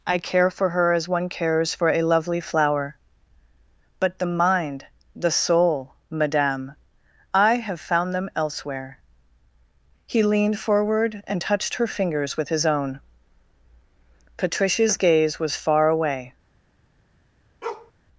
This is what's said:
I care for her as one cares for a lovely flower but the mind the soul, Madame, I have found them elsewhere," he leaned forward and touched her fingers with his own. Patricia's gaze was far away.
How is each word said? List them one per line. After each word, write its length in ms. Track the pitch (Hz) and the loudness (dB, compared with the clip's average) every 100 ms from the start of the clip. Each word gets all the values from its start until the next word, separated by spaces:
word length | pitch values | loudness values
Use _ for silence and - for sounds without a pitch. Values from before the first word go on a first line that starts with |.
I 120 | - 180 | -2 -2
care 320 | - 180 180 | 0 2 2
for 200 | - 185 | 2 -2
her 240 | 175 175 | 2 2
as 140 | 170 165 | 2 0
one 220 | 175 180 | -4 -4
cares 460 | - 165 160 165 | -4 -2 0 -2
for 140 | - 165 | 0 0
a 120 | 156 | 2
lovely 400 | 165 165 160 170 | 2 0 0 -6
flower 560 | - 160 147 147 139 - _ _ _ _ _ _ _ _ _ _ | -2 0 2 0 -4 -12 _ _ _ _ _ _ _ _ _ _
but 180 | 185 - | -4 -2
the 80 | |
mind 580 | 180 170 180 185 151 139 - _ _ | -4 2 2 2 -2 -8 -14 _ _
the 140 | - 165 | -2 0
soul, 640 | - - 170 175 147 131 _ _ | 0 2 4 4 2 -6 _ _
Madame, 680 | 156 151 147 143 135 135 143 _ _ _ _ _ | -2 0 2 0 -2 -8 -14 _ _ _ _ _
I 220 | 190 214 240 | 4 4 2
have 220 | 214 175 | -2 -8
found 360 | - 170 180 | 0 0 0
them 160 | 180 190 | -4 -4
elsewhere," 640 | - 156 - 147 135 131 131 _ _ _ _ _ _ _ _ _ _ - | -4 -4 -4 -8 -8 -10 -16 _ _ _ _ _ _ _ _ _ _ -4
he 160 | 226 | 0
leaned 360 | 208 208 208 214 | 2 2 2 0
forward 640 | - 208 208 214 226 214 - | 0 2 2 0 -2 -4 -6
and 120 | 185 | -6
touched 360 | - 202 - | -2 -2 -2
her 120 | - 233 | -4 -4
fingers 480 | - 180 151 139 | 0 -2 0 -2
with 140 | - 143 | -4 -4
his 160 | 160 | 0
own. 360 | 156 147 139 135 _ _ _ _ _ _ _ - _ _ _ _ _ - | 0 0 -2 -8 _ _ _ _ _ _ _ -20 _ _ _ _ _ -6
Patricia's 580 | 180 - 196 - 220 185 | -4 -2 -2 0 0 2
gaze 420 | 180 160 156 - | 4 4 2 -2
was 160 | 156 | -6
far 360 | - - 151 156 | -4 0 4 4
away. 420 | 160 156 135 127 _ _ _ _ _ _ _ _ _ _ _ _ _ 466 415 - _ _ | 2 -2 -4 -10 _ _ _ _ _ _ _ _ _ _ _ _ _ -10 -10 -18 _ _